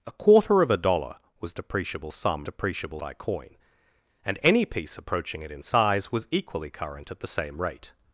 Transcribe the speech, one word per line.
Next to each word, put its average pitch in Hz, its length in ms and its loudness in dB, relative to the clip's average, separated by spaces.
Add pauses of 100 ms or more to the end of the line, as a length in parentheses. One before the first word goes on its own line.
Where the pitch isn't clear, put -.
A - 40 -12
quarter 208 520 6
of 127 80 2
a 101 60 6
dollar 85 400 0 (220)
was 85 180 -8
appreciable 80 540 -6
sum 78 360 -2
appreciable 80 540 -6
by 73 160 -10
coin, - 440 -8 (680)
and 101 160 -4
any 208 240 4
piece - 320 -8
approaching 82 460 -6
it 76 80 -12
in 73 100 -12
size 104 500 2
was 113 200 -4
equally 82 400 -6
current 73 400 -10
at 90 80 -12
the - 80 -8
same 73 340 -6
rate. - 320 -6 (200)